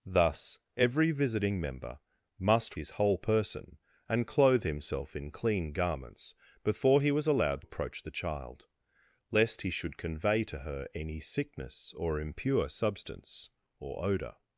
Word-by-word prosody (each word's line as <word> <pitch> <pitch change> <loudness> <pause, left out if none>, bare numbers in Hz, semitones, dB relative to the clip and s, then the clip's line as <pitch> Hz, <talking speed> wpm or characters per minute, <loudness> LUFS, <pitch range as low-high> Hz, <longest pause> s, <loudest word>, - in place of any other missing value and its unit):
Thus, 90 -3 +3 0.2
every 145 +7 +4
visiting 110 - +1
member 65 -4 -7 0.4
must 110 +4 +3
his - - -6
whole 100 -3 +2
person 110 -1 0 0.3
and 115 +1 +1
clothe 130 -3 +5
himself 75 -2 -2
in 75 0 -7
clean 95 -6 -1
garments 75 -6 -3 0.3
before 130 +6 +5
he 145 +1 +3
was 150 +2 +1
allowed 135 - +2
approach - - -7
the - - -9
child, 70 -6 -6 0.6
"lest 110 +1 +4
he 95 - -2
should 85 - -4
convey 105 +7 +1
to 80 -8 -8
her 70 -1 -7
any 80 0 -6
sickness, 145 - -2
or 80 -3 -2
impure 75 - 0
substance, 105 -4 -2 0.3
or - - -8
odour." 95 -1 -1
100 Hz, 140 wpm, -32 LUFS, 75-115 Hz, 0.6 s, clothe